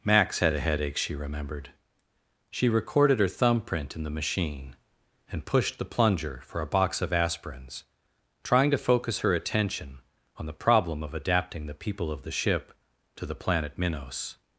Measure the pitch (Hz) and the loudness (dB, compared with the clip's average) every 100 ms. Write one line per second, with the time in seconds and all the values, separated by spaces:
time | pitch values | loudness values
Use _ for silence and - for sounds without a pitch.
0 | 104 107 95 - 85 76 78 76 73 - | 4 4 4 2 2 2 0 0 -2 -4
1 | - 71 73 73 73 73 71 _ _ _ | -6 -4 -4 -6 -6 -8 -10 _ _ _
2 | _ _ _ _ _ - 127 113 - 143 | _ _ _ _ _ 0 2 2 2 4
3 | 143 120 95 - 120 120 - 85 71 80 | 4 6 2 4 4 4 0 -4 -4 -6
4 | 76 76 76 - 80 71 67 - _ _ | -4 -4 -2 -2 -2 -4 -12 -16 _ _
5 | _ _ _ 82 - 135 107 - 95 - | _ _ _ -8 0 0 0 -6 -6 2
6 | 113 92 73 65 - 85 78 95 92 - | 4 2 -2 -8 -8 -6 0 2 2 0
7 | 82 87 85 - 76 69 65 - _ _ | 0 0 0 -2 -10 -12 -14 -16 _ _
8 | _ _ _ _ - 127 143 139 - 123 | _ _ _ _ 2 2 4 2 4 2
9 | - - 104 85 - 110 101 - 71 65 | 2 -2 0 0 0 0 0 -4 -10 -14
10 | _ _ _ - 80 78 - 117 87 76 | _ _ _ -10 -10 0 4 4 4 -4
11 | 76 80 82 90 - 80 76 73 - 92 | -4 -4 0 0 0 -8 -8 -8 -8 -4
12 | 80 73 65 - 107 87 - _ _ _ | -4 -4 -6 -2 0 0 -2 _ _ _
13 | _ - 76 76 - 82 76 - 87 76 | _ -10 -8 -4 0 0 -2 -2 -2 -2
14 | 69 - - - _ | -8 -10 -12 -14 _